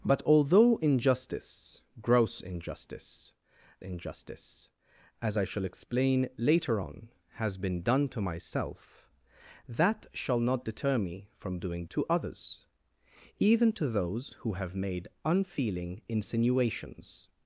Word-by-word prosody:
But 135 - +3
although 180 +11 +8
injustice 130 -4 0 0.2
gross 120 0 +4
injustice 90 -2 -6 0.4
injustice, 90 -2 -8 0.5
as 110 -2 -1
I 100 - +3
shall 95 +1 -3
explain 130 +7 +1
later 125 -4 +3
on 105 +3 -8 0.3
has 110 -4 -2
been 95 -2 -2
done 135 +9 +3
to 120 -3 -5
myself, 90 -3 -5 0.6
that 180 - +2
shall 125 -2 0
not 125 +2 +1
deter 130 +5 0
me 95 -1 -4
from 90 -2 -6
doing 85 -1 -5
to - - -1
others; - - -1 0.7
even 230 +2 +6
to 155 -10 -1
those 110 +3 -2
who 110 - -3
have 95 -1 -5
made 95 -2 -3 0.2
unfeeling 120 - -1
insinuations. 115 +2 0
115 Hz, 115 wpm, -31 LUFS, 95-135 Hz, 0.7 s, although